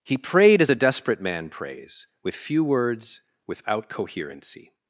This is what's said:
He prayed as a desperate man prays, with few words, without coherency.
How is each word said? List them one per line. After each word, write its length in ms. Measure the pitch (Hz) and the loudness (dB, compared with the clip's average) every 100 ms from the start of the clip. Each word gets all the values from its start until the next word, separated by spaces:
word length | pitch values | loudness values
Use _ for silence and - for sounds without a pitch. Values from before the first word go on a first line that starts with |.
He 140 | - 135 | -4 -4
prayed 440 | - 180 208 208 | 2 6 8 6
as 100 | 147 | 4
a 60 | |
desperate 480 | 120 131 - - 98 | 4 2 0 -4 -2
man 280 | 95 85 80 | -2 -4 -8
prays, 600 | - 71 67 67 - - _ | -10 -12 -12 -16 -20 -20 _
with 140 | 92 - | -8 -8
few 280 | - 151 | -4 -2
words, 580 | 156 131 120 113 110 - _ _ - | 2 0 0 -4 -10 -14 _ _ -14
without 440 | 90 - 107 - | -10 -4 -6 -6
coherency. 800 | - 95 - 71 69 - - - _ | -8 -8 -8 -10 -10 -14 -16 -18 _